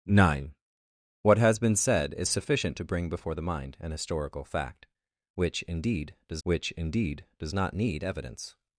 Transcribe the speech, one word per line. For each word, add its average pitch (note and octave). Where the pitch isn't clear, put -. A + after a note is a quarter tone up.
Nine, D#2
What G#2
has A2+
been A2
said E2+
is F2+
sufficient -
to F2
bring F2
before E2
the D#2+
mind D#2
an E2
historical D2+
fact, C#2
which F2
indeed E2
does D#2+
which E2+
indeed E2
does D#2
not F#2+
need F2+
evidence. D2